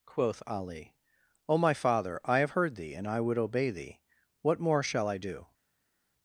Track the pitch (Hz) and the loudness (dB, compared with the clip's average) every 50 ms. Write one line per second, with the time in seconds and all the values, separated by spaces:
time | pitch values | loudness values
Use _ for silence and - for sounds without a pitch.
0 | _ - - - 131 113 101 - - - 113 98 95 90 85 78 76 - _ _ | _ -6 -2 0 0 0 0 -4 -8 -8 -6 -6 -6 -8 -10 -12 -14 -16 _ _
1 | _ _ _ _ _ _ _ _ _ - 156 165 170 160 143 - - 127 117 113 | _ _ _ _ _ _ _ _ _ 2 4 4 6 4 2 4 2 2 2 4
2 | 95 92 85 - - - 123 131 143 143 - 180 175 160 123 98 82 78 69 80 | 0 -2 -6 -6 0 2 4 4 4 2 2 0 0 0 -2 -8 -10 -10 -8 -6
3 | 101 104 110 117 117 117 117 117 113 104 117 123 135 131 101 85 69 65 - _ | -4 -2 -2 0 0 0 0 0 0 0 0 0 0 -2 -4 -6 -10 -12 -14 _
4 | _ _ _ _ _ _ _ _ - 147 165 - 170 165 156 143 135 - - 123 | _ _ _ _ _ _ _ _ 0 0 0 2 2 2 2 2 2 0 0 0
5 | 107 104 101 95 101 98 82 - - _ _ _ _ _ _ _ _ _ _ _ | 0 0 -2 -4 -6 -8 -8 -10 -12 _ _ _ _ _ _ _ _ _ _ _
6 | _ _ _ _ | _ _ _ _